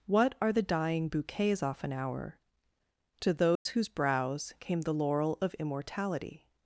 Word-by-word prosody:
What 220 +6 +5
are 220 0 +4
the 225 +1 +3
dying 160 -4 0
bouquets 195 +6 0
off 135 0 -3
an 140 - -3
hour 130 -1 -5 0.8
to 185 - +3
those 170 +1 +3
whose 230 -4 +1
brows 135 -2 0
came 175 -3 -2
the 160 0 -1
laurel 150 +1 +1
of 190 -2 0
immortality? 155 +5 -5
160 Hz, 155 wpm, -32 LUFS, 145-190 Hz, 0.8 s, What